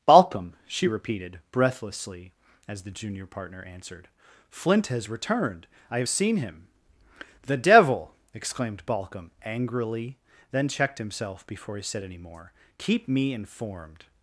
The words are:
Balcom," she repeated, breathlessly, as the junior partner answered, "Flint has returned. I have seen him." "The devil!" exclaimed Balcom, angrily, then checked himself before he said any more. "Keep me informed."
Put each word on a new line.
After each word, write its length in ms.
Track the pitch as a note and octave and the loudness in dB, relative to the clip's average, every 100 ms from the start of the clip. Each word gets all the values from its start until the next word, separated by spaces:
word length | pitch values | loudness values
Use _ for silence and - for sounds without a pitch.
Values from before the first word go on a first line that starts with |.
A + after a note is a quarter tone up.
| - | 12
Balcom," 460 | D#3+ F3+ G2+ F2 - | 10 10 -4 -8 -14
she 220 | - - B2 | -10 -2 0
repeated, 520 | G#2+ - G#2 F2+ F2+ _ | 0 -4 -6 -8 -16 _
breathlessly, 800 | B2+ B2+ B2 G#2 - - F2+ F#2 _ _ _ - | 2 4 2 -12 -10 -12 -12 -16 _ _ _ -12
as 160 | G2+ | -12
the 80 | G2 | -12
junior 360 | F#2 G#2+ F#2+ F#2+ | -10 -8 -8 -10
partner 340 | G2+ F2+ F#2 | -10 -10 -12
answered, 460 | F#2 F2+ - F2 - _ - - _ | -16 -16 -16 -18 -20 _ -20 -20 _
"Flint 380 | - D#3+ G#3 G3+ | -4 2 2 2
has 220 | A#2+ G2 | -4 -4
returned. 580 | A2 - A#3 C#3+ E2+ - _ _ | -8 -2 0 0 -4 -18 _ _
I 80 | A#2+ | -4
have 100 | B2 | -2
seen 300 | - G3+ A3 | 0 0 0
him." 300 | A2 E2 F#2 _ _ _ _ - - - - | -4 -10 -20 _ _ _ _ -20 -20 -14 -4
"The 100 | C#3 | 0
devil!" 580 | C#3+ A3+ D3+ G#2+ D#2+ _ _ | 8 10 8 0 -4 _ _
exclaimed 520 | - - - A#2 G2+ | -12 -10 -4 -6 -6
Balcom, 460 | - G#2+ F#2+ G2 F2 _ | -4 -4 -4 -12 -16 _
angrily, 760 | A2 A2+ B2 A#2+ A2+ A2+ A#2 C3+ _ - _ | -8 -4 -2 -2 -4 -4 -8 -14 _ -20 _
then 180 | C3 C#3 | -2 -2
checked 300 | - C#3 - | 0 -2 -2
himself 460 | G#2+ - G#2 F#2+ - | -10 -6 -8 -10 -14
before 300 | G#2 - G#2 | -14 -10 -10
he 60 | |
said 200 | G2 A2 | -8 -8
any 140 | F#2+ F2 | -8 -14
more. 360 | E2+ E2 F2+ _ _ - | -16 -18 -20 _ _ -10
"Keep 320 | - A#3 - | -2 -2 2
me 240 | C3 C3+ | 0 0
informed." 720 | A#2+ G2 - A2 F#2 D#2 D#2 - _ | -4 -12 -10 -10 -10 -14 -18 -20 _